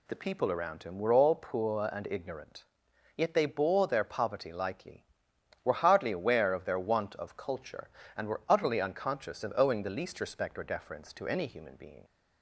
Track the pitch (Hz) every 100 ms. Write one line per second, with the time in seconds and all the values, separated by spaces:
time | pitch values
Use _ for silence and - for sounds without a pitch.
0 | - - 196 190 113 87 85 80 82 95
1 | 107 123 147 160 - 120 110 107 107 101
2 | 101 95 87 80 73 - _ _ _ _
3 | _ - 165 165 151 - 151 190 190 113
4 | 104 - 113 101 - 85 92 92 - 80
5 | _ _ _ _ _ _ 127 123 170 196
6 | 120 90 98 120 98 92 92 92 92 113
7 | 101 - 90 - - 127 - - - -
8 | - - 107 107 - 202 160 117 95 95
9 | 139 139 - - 107 98 139 110 98 104
10 | 175 - 98 - 92 - 85 85 - 78
11 | 76 - 85 156 143 85 76 65 73 69
12 | 50 _ _ _